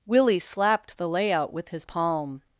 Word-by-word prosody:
Willie 235 -4 +5
slapped 210 +4 0
the 175 -1 -4
layout 175 -5 +1
with 170 +1 -8
his 165 -3 -10
palm. 155 -5 -3
175 Hz, 160 wpm, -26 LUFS, 165-205 Hz, -, Willie